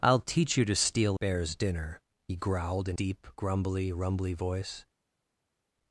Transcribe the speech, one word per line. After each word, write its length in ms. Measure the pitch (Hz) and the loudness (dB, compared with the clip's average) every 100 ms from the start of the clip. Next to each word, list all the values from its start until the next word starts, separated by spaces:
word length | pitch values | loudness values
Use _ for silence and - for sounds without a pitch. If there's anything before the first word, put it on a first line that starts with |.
"I'll 180 | 120 127 | 6 4
teach 360 | - - 147 - | 2 0 2 2
you 80 | |
to 100 | 107 | 2
steal 440 | 98 - - 104 98 | 2 2 2 2 2
Bear's 380 | 98 90 82 - | 0 0 -2 -2
dinner!" 440 | 101 85 78 80 _ _ - | -2 -2 -6 -12 _ _ -8
he 80 | 90 | -4
growled 520 | 101 92 87 92 95 | -2 -2 -2 -2 -2
in 100 | |
deep 340 | 90 98 95 - | -2 -4 -4 -12
grumbly, 560 | - 98 95 95 92 95 | -6 -2 0 0 -2 -2
rumbly 440 | 87 92 95 92 | -2 -2 0 -2
voice. 500 | 85 92 92 - - - _ _ _ _ _ _ _ _ _ _ | -2 -2 -2 -6 -12 -18 _ _ _ _ _ _ _ _ _ _